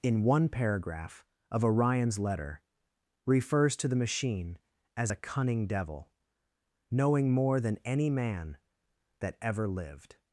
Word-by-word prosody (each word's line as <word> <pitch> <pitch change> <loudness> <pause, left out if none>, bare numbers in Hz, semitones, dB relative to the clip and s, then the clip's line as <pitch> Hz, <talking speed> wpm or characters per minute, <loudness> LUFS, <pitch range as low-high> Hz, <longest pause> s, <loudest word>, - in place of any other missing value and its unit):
In 115 -4 +2
one 150 +7 +5
paragraph 95 - -4 0.2
of 115 0 0
Orion's 120 0 +3
letter 80 -8 -4 0.6
refers 135 +2 +4
to - - -1
the 125 -2 +1
machine 105 - -2 0.4
as 120 -2 0
a 105 - -2
"cunning 120 -6 -2
devil, 90 -8 -6 0.8
knowing 135 +1 +3
more 135 +1 +3
than 110 -4 -2
any 140 +5 +1
man 105 - -3 0.6
that - - -6
ever 110 -1 -2
lived." 85 -8 -8
115 Hz, 130 wpm, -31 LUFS, 100-130 Hz, 0.8 s, one